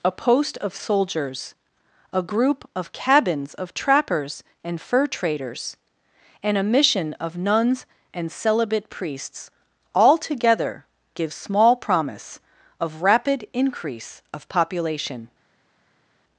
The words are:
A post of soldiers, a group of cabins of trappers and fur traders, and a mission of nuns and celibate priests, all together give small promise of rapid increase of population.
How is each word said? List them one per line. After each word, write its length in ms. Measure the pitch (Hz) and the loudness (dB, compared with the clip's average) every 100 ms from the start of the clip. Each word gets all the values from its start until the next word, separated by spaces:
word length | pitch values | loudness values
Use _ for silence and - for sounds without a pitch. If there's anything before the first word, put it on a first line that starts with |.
A 80 | 190 | -2
post 460 | - - 262 294 - | 0 2 4 2 -4
of 160 | 196 | -6
soldiers, 800 | - - 202 190 160 139 131 - _ _ _ _ _ _ | -6 0 0 2 -2 -4 -8 -14 _ _ _ _ _ _
a 120 | 190 | -4
group 440 | 175 208 262 277 - | -2 2 2 0 -4
of 160 | 185 175 | -8 -8
cabins 600 | - - 285 208 147 139 | -6 4 4 4 -2 -6
of 220 | - 180 | -8 -10
trappers 680 | - - 277 294 165 143 - _ _ | -4 2 2 2 -2 -2 -12 _ _
and 180 | 170 170 | -8 -8
fur 240 | - 247 | 0 0
traders, 720 | 285 - 170 151 127 127 - - _ _ _ _ _ _ | 0 -2 -2 -2 -4 -8 -10 -12 _ _ _ _ _ _
and 160 | 208 208 | -2 0
a 60 | |
mission 500 | 202 247 294 202 156 | 2 4 4 2 -4
of 240 | - 165 175 | -4 -8 -4
nuns 480 | 190 220 233 254 - _ _ | 0 2 2 0 -6 _ _
and 200 | 180 165 | -6 -6
celibate 580 | - 220 220 220 214 - | -2 0 2 0 -2 -4
priests, 600 | - 175 135 - - - _ _ _ _ | -8 -6 -6 -10 -16 -20 _ _ _ _
all 240 | 185 233 320 | 4 6 4
together 680 | - 254 233 214 139 104 _ _ _ | 0 0 2 2 0 -6 _ _ _
give 180 | - 160 | -6 -6
small 440 | - - 196 226 | -6 -4 4 4
promise 640 | 247 - 180 143 104 - - _ _ _ _ | 4 2 0 0 -8 -16 -20 _ _ _ _
of 240 | 165 156 | -6 0
rapid 420 | 185 233 277 277 - | 2 4 2 -2 -2
increase 720 | 240 269 254 156 117 - - _ | -2 -2 -2 -8 -8 -12 -20 _
of 160 | 147 - | -14 -2
population. 800 | 185 165 175 160 151 - 123 113 _ _ _ _ _ _ _ _ _ _ | 0 0 0 -2 -4 -6 -8 -12 _ _ _ _ _ _ _ _ _ _